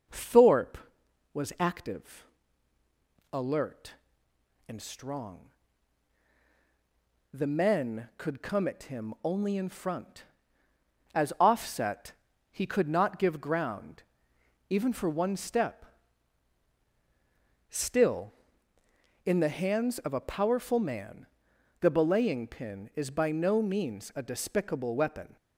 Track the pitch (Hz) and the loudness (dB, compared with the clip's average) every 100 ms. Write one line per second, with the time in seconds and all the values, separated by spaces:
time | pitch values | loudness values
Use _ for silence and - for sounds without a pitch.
0 | _ - - 240 247 135 - - - _ | _ -14 6 10 10 8 2 -12 -20 _
1 | _ _ _ 147 139 - 175 - - 92 | _ _ _ -8 -8 -2 -2 -2 -10 -10
2 | - - - _ _ _ _ _ _ _ | -12 -20 -20 _ _ _ _ _ _ _
3 | _ _ _ 139 127 151 113 - - - | _ _ _ -6 -2 -2 -2 -8 -20 -20
4 | _ _ _ _ _ _ - 110 - - | _ _ _ _ _ _ -16 -14 -14 -14
5 | 131 143 107 80 69 _ _ _ _ _ | -10 -8 -10 -14 -20 _ _ _ _ _
6 | _ _ _ _ _ _ _ _ _ _ | _ _ _ _ _ _ _ _ _ _
7 | _ _ _ 131 143 151 196 190 120 110 | _ _ _ -4 -2 2 2 2 0 -6
8 | 117 - 160 135 - 202 165 - - 127 | -10 -8 -8 -8 -4 -2 -2 -4 -10 -8
9 | 110 - 156 190 202 196 185 - 190 160 | -8 -6 -4 -2 -2 -2 -4 -6 -6 -6
10 | 92 - - _ _ _ _ _ _ _ | -10 -20 -20 _ _ _ _ _ _ _
11 | _ 165 147 - 190 233 - - 107 98 | _ 0 0 6 6 6 -2 -2 -2 -2
12 | - - _ _ _ - 185 214 151 165 | -12 -20 _ _ _ -6 -2 0 2 2
13 | 208 - 185 156 143 160 143 98 87 - | 2 2 0 0 -4 -2 -2 -6 -12 -20
14 | _ _ _ _ _ _ _ 202 254 226 | _ _ _ _ _ _ _ 0 0 -2
15 | 185 151 185 196 - 240 175 - - _ | -2 0 -2 -2 -2 0 0 -4 -20 _
16 | _ _ _ _ _ _ _ _ _ _ | _ _ _ _ _ _ _ _ _ _
17 | _ _ _ _ _ _ _ - - 247 | _ _ _ _ _ _ _ -8 0 4
18 | 202 92 104 - _ _ _ _ _ _ | 4 4 -8 -18 _ _ _ _ _ _
19 | _ _ - 180 151 147 185 214 240 - | _ _ 0 2 2 0 -2 0 -2 -4
20 | - 131 - - 208 247 - 240 180 113 | -4 -4 -6 -2 0 0 0 0 0 -4
21 | 104 - 127 _ _ _ _ _ 175 151 | -8 -16 -20 _ _ _ _ _ 2 4
22 | 160 202 240 127 113 - 117 98 107 - | 4 4 2 -2 -6 -10 -10 -10 -10 -8
23 | 135 139 156 156 175 214 214 196 151 101 | -4 -2 0 0 0 0 0 -2 -4 -8
24 | - - 123 123 - 208 - 147 123 120 | -10 -10 -8 -8 -4 -4 -2 -4 -2 0
25 | 151 - 87 - _ | -2 -2 -16 -18 _